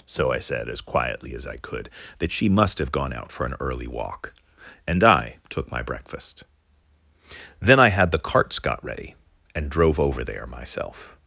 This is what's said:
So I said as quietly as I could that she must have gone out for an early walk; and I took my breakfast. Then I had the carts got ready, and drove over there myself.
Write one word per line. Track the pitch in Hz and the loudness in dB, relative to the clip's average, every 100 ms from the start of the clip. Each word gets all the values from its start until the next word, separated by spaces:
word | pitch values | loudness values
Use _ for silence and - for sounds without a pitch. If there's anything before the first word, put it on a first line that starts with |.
So | - - 65 | -4 0 0
I | 62 | 0
said | - 58 57 | -2 -2 -6
as | 58 | -10
quietly | - - 62 52 65 | -2 -2 -2 -6 -10
as | 60 | -10
I | - - | -10 -12
could | - 57 - - - - | -10 -10 -12 -16 -20 -6
that | 82 | -2
she | - 107 | 2 4
must | 95 101 - | 4 4 2
have | 69 | -2
gone | 73 67 | -2 -4
out | 58 - | -6 -12
for | - | -8
an | 62 64 | -6 -4
early | 67 62 60 | -6 -6 -8
walk; | 58 50 - - _ _ _ - - - | -8 -8 -10 -14 _ _ _ -20 -12 -2
and | 87 | 4
I | 113 78 57 - _ | 6 6 0 -14 _
took | - 60 | -8 -6
my | 60 | -6
breakfast. | 60 60 - - - - - _ _ _ _ _ _ _ - - - - | -6 -10 -10 -12 -10 -12 -20 _ _ _ _ _ _ _ -20 -20 -20 0
Then | 98 135 | 6 8
I | 117 | 8
had | 98 90 | 6 2
the | 78 | 2
carts | - - - - | 2 0 2 -2
got | - 55 | -2 -4
ready, | 64 - - - _ _ _ 82 | -8 -10 -12 -18 _ _ _ -6
and | 73 | -2
drove | 78 82 78 | 4 4 4
over | 71 64 | 0 0
there | 62 50 57 | -6 -10 -10
myself. | 60 58 - - - - - | -8 -6 -4 -6 -12 -20 -20